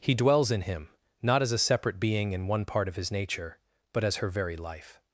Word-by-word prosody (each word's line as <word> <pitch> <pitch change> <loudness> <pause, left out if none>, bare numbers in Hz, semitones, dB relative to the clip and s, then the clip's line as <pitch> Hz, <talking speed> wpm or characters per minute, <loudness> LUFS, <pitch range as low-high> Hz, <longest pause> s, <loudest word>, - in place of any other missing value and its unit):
He 135 - +3
dwells 140 +3 +5
in 115 -5 0
him, 90 -5 -7 0.3
not 125 +3 +4
as 125 -3 +1
a 115 - +1
separate 110 -5 +2
Being 105 -2 0
in 95 +1 -5
one 105 0 0
part 100 0 -1
of 95 - -7
his 90 -1 -4
nature, 95 -5 -5 0.3
but - - -1
as - - +2
her 100 - -3
very 90 -3 -3
life. 80 -1 -13
100 Hz, 235 wpm, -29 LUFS, 90-115 Hz, 0.3 s, dwells